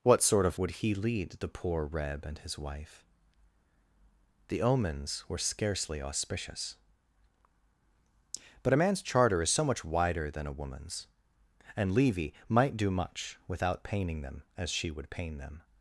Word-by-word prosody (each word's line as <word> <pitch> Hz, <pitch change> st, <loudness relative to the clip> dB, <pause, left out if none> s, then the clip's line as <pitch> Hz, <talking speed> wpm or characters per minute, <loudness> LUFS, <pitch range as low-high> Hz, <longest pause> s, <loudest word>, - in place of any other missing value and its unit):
What 125 Hz, -1 st, +8 dB
sort 100 Hz, -4 st, +7 dB
of -, -, -2 dB
would 90 Hz, -2 st, -1 dB
he 105 Hz, +4 st, 0 dB
lead 110 Hz, -2 st, -2 dB
the -, -, -7 dB
poor 85 Hz, -4 st, -3 dB
Reb 75 Hz, -1 st, -5 dB
and 80 Hz, 0 st, -9 dB
his -, -, -7 dB
wife? 75 Hz, +3 st, -11 dB, 1.4 s
The -, -, -2 dB
omens 100 Hz, -, +1 dB
were -, -, -5 dB
scarcely 95 Hz, -8 st, 0 dB
auspicious; 70 Hz, +1 st, -4 dB, 1.9 s
but 125 Hz, -, +5 dB
a -, -, +9 dB
man's 190 Hz, +5 st, +4 dB
charter 125 Hz, -, +5 dB
is 85 Hz, -, +4 dB
so 155 Hz, -, +5 dB
much 125 Hz, -5 st, 0 dB
wider 85 Hz, -2 st, 0 dB
than 75 Hz, -2 st, -7 dB
a -, -, -6 dB
woman's; 70 Hz, -1 st, -8 dB, 0.7 s
and 100 Hz, -3 st, +1 dB
Levi 95 Hz, -, +4 dB, 0.2 s
might 120 Hz, +2 st, +5 dB
do 105 Hz, -2 st, +1 dB
much 90 Hz, -2 st, -4 dB
without -, -, -2 dB
paining 85 Hz, -6 st, -3 dB
them 65 Hz, -, -11 dB, 0.2 s
as -, -, -3 dB
she 85 Hz, -, 0 dB
would 75 Hz, 0 st, -11 dB
pain 80 Hz, -4 st, -7 dB
them. 75 Hz, +3 st, -13 dB
85 Hz, 155 wpm, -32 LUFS, 75-110 Hz, 1.9 s, a